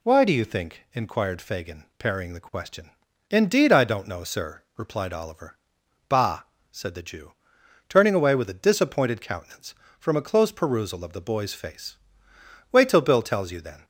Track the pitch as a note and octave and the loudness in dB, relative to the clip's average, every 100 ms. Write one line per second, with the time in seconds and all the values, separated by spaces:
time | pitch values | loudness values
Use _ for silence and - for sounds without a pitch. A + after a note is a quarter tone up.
0 | A#3 C4+ A#3 C3+ A2 G2+ E2 - _ A#2+ | 4 4 4 2 0 -4 -6 -12 _ -10
1 | A2 - G2 F2+ - F#2+ E2+ D#2 _ _ | -6 -2 -2 -4 -8 -8 -8 -16 _ _
2 | A#2 F#2+ F2 E2+ - F#2 - - D#2+ _ | -4 -4 -8 -12 -10 -10 -10 -16 -20 _
3 | _ _ _ G#3 G3+ B3 D4 D#3+ A2+ G#2 | _ _ _ 0 2 4 6 6 4 -2
4 | F#2+ F2+ E2+ G#2+ D#2+ - _ - - A2 | -4 -10 -6 -6 -6 -12 _ -14 -8 -6
5 | F#2+ E2+ E2 D#2 D#2+ _ _ _ _ _ | -6 -8 -10 -14 -20 _ _ _ _ _
6 | _ C3 A2+ D#2 - _ _ - G2 F2+ | _ 2 2 -2 -12 _ _ -10 -10 -10
7 | E2+ E2 D2 _ _ _ _ _ _ F#3 | -14 -16 -20 _ _ _ _ _ _ 4
8 | G#3 F#3+ D3 C3+ G2 F#2 G3 G#3 D3+ - | 4 4 2 2 -2 0 0 2 0 0
9 | B2+ G#2+ - E2+ - - - - _ _ | -2 -2 -6 -10 -10 -20 -20 -20 _ _
10 | - D3+ C#3+ A3 G#3+ - D#3+ A#2+ G2+ F2+ | -2 -2 2 2 2 0 -2 0 -4 -8
11 | E2+ G2 F#2 A2 G2+ - E2 - - - | -10 -10 -4 -4 -4 -8 -12 -12 -18 -18
12 | _ _ _ _ - - _ B3+ B3+ F3 | _ _ _ _ -20 -20 _ 4 6 4
13 | C#3+ B2+ - G#2+ F#2 F2 D#2+ D2 | 6 2 2 -4 -4 -10 -14 -18